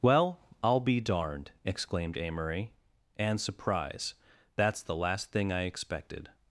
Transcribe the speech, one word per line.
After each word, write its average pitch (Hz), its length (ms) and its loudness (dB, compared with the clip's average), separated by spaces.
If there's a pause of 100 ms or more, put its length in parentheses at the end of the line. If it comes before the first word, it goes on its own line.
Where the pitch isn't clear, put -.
"Well, 160 380 6 (240)
I'll 123 160 4
be 123 200 2
darned!" 82 520 -2 (120)
exclaimed 85 540 -4
Amory 82 560 -4 (440)
and 107 220 0
surprise, - 760 -4 (400)
"that's 104 260 2
the 87 140 -4
last 87 360 -2
thing 101 200 0
I 90 140 0
expected." - 640 -8 (200)